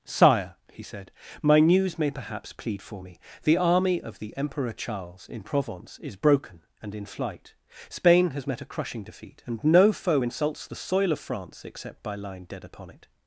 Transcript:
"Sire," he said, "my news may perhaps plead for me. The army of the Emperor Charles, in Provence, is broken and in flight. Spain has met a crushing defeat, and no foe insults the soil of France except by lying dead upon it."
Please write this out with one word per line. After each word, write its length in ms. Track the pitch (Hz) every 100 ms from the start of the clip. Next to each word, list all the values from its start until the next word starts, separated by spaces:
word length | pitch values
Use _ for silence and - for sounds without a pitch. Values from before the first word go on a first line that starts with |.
"Sire," 520 | - - 160 113 90 - _
he 100 | -
said, 300 | 104 101 98 _ - -
"my 160 | 147 151
news 400 | 160 185 190 -
may 100 | 147
perhaps 440 | 135 113 107 -
plead 280 | - 120 101
for 220 | - 98
me. 180 | 90 - - -
The 140 | - 170
army 440 | 175 175 185 180
of 180 | 123 -
the 160 | 107 -
Emperor 340 | 143 143 123
Charles, 560 | - - 104 87 92 -
in 160 | 120
Provence, 560 | - 143 131 92 - -
is 160 | 143
broken 460 | 98 131 143 - 85 _ _
and 140 | 107
in 100 | 104
flight. 480 | 101 - 123 87 - _ _ - -
Spain 420 | - 175 175 180
has 160 | 135 127
met 140 | 123
a 40 |
crushing 380 | 131 - 139 113
defeat, 400 | 101 - 95 -
and 180 | - 113
no 280 | 151 170 208
foe 320 | - - 151
insults 460 | 123 - 156 - -
the 80 | -
soil 360 | - 190 196
of 80 | 151
France 440 | - 110 92 -
except 380 | - - 107 -
by 140 | 107 101
lying 300 | 101 95 92
dead 180 | 95
upon 260 | 87 - 92
it." 180 | 107 _ _